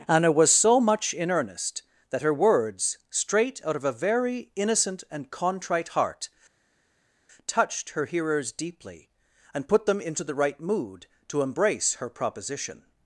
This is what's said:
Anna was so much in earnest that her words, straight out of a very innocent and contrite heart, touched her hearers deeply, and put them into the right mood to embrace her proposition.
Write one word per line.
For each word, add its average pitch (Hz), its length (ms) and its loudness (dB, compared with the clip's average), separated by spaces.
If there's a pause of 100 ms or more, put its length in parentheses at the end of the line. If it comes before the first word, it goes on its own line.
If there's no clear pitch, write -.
Anna 165 240 6
was 156 200 6
so 240 300 6
much 214 320 2
in 165 160 -4
earnest 127 540 -4 (260)
that 131 140 -4
her 151 100 2
words, 135 640 2 (140)
straight - 520 -2
out 156 120 -2
of 139 100 -6
a 139 60 2
very 233 640 -2
innocent 202 560 -2
and 147 180 -10
contrite 180 600 -2
heart, - 420 -2 (1160)
touched - 440 -2
her 151 140 -2
hearers 156 460 -2
deeply, 110 580 -14 (440)
and 139 140 -6
put 208 180 2
them 202 160 0
into 160 220 -6
the 143 120 -6
right 143 240 0
mood 151 460 -6 (220)
to 147 140 -2
embrace 135 540 -2
her 123 140 -8
proposition. 113 760 -8 (220)